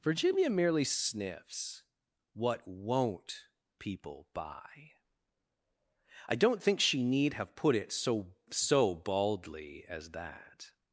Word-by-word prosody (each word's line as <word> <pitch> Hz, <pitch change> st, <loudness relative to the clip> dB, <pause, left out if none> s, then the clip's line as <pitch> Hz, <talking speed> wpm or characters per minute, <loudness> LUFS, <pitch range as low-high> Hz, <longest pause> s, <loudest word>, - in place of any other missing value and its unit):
Virginia 355 Hz, -, +2 dB
merely 175 Hz, -, +3 dB
sniffs, 100 Hz, -, -3 dB, 0.5 s
"What 120 Hz, +2 st, -3 dB
won't 105 Hz, +2 st, -3 dB, 0.3 s
people 100 Hz, -3 st, -11 dB
buy!" 150 Hz, +2 st, -12 dB, 1.4 s
I -, -, +1 dB
don't 220 Hz, -1 st, +4 dB
think 200 Hz, -2 st, +3 dB
she 135 Hz, -4 st, +5 dB
need 140 Hz, +4 st, +2 dB
have -, -, -7 dB
put -, -, +3 dB
it -, -, -2 dB
so 105 Hz, -7 st, -2 dB
so 90 Hz, -, +4 dB
baldly 85 Hz, -5 st, -4 dB
as 80 Hz, +1 st, -11 dB
that. 80 Hz, -4 st, -14 dB
115 Hz, 110 wpm, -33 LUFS, 90-155 Hz, 1.4 s, she